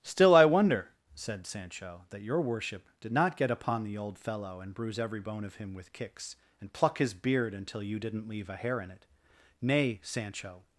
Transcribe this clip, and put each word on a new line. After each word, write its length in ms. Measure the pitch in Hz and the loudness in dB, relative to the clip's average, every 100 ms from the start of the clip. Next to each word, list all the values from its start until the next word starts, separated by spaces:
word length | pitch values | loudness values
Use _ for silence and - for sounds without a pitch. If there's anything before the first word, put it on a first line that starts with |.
"Still 300 | - - 190 | -8 6 10
I 120 | 170 | 12
wonder," 480 | 156 180 208 110 - _ _ | 10 8 4 2 -2 _ _
said 320 | - - 101 | -12 -8 -8
Sancho, 600 | 90 104 90 - 92 87 90 | -10 -12 -12 -12 -12 -14 -14
"that 100 | 101 | -12
your 180 | 104 156 | -2 -2
worship 480 | 131 113 - 95 _ _ | 0 -2 -4 -10 _ _
did 100 | 110 | -2
not 240 | 127 180 - | 2 2 2
get 160 | 131 | 0
upon 320 | 117 - 113 | 0 0 -2
the 140 | 107 104 | -2 -6
old 200 | 104 95 | -8 -8
fellow 440 | - 107 98 92 | -8 -6 -8 -10
and 120 | 95 | -12
bruise 240 | 95 113 107 | -6 -6 -4
every 220 | 113 110 | -4 -6
bone 240 | 104 107 | -6 -8
of 120 | 101 - | -8 -10
him 180 | 101 | -12
with 180 | 95 92 | -12 -14
kicks, 460 | - 117 - - - _ _ | -12 -12 -10 -16 -16 _ _
and 100 | 98 | -16
pluck 280 | - 160 - | 0 0 2
his 140 | 131 | -2
beard 400 | 95 127 131 113 | 0 0 2 0
until 300 | 98 98 110 | -4 -8 -8
you 160 | 101 107 | -6 -4
didn't 300 | 113 107 110 | -4 -6 -6
leave 180 | 107 101 | -10 -8
a 80 | 95 | -6
hair 240 | 120 123 | -4 -4
in 120 | 92 | -6
it." 140 | 92 _ _ _ _ _ _ | -14 _ _ _ _ _ _
"Nay, 380 | 123 147 135 107 | 0 2 2 -4
Sancho 640 | - 123 104 - 98 90 _ | -6 -6 -6 -10 -12 -16 _